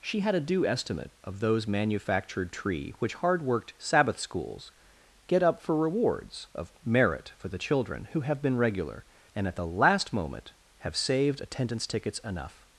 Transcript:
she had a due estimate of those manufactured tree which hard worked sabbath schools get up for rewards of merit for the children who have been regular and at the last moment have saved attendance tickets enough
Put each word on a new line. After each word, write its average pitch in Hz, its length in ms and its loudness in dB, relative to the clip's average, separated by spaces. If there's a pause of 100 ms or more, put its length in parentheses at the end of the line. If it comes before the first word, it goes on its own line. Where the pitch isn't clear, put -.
she 214 180 -2
had 202 140 2
a 175 60 4
due 170 260 2
estimate - 460 -2 (140)
of 98 140 -8
those 110 280 2
manufactured 101 840 0
tree 82 480 -4
which 117 160 -2
hard 175 260 0
worked 123 360 -2
sabbath 143 400 4
schools - 540 -8 (560)
get 180 160 4
up 165 180 4
for 160 140 0
rewards 160 800 0
of - 160 -8 (120)
merit 113 540 4
for 95 120 -10
the 92 80 -6
children 107 480 -2
who 160 160 -2
have 139 200 -2
been 131 140 0
regular 95 500 0 (300)
and 101 100 0
at 90 100 -2
the 90 100 -4
last 135 480 2
moment 78 400 -6 (260)
have 87 160 -6
saved 139 460 0
attendance 117 440 -4
tickets - 340 -4
enough 85 460 -8 (140)